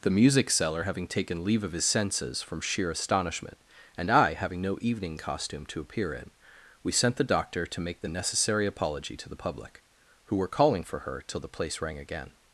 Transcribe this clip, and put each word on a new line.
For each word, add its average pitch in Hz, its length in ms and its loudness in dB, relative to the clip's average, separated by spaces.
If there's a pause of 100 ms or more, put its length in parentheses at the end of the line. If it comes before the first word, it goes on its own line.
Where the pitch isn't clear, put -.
The - 80 2
music 120 400 6
seller 82 360 2
having 90 240 -2
taken 90 360 -4
leave 107 180 2
of 87 120 -4
his 85 100 -2
senses 95 580 0
from - 200 -8
sheer 90 280 -2
astonishment, - 680 -2 (400)
and 87 120 -2
I 117 220 6
having 90 300 -4
no 95 180 0
evening 95 380 -2
costume - 500 -6
to - 140 -6
appear 80 320 -4
in, - 180 -12 (500)
we - 100 0
sent - 260 4
the 139 60 4
doctor 87 420 2
to - 160 -8
make 85 180 -4
the - 80 -6
necessary 101 580 0
apology 76 520 -2
to - 100 -14
the - 80 -10
public, - 480 -8 (420)
who 101 120 0
were 95 100 2
calling 131 360 4
for - 160 -8
her 67 280 -8
till 76 140 -6
the 69 80 -12
place - 320 -6
rang 78 160 -6
again. 71 340 -10 (220)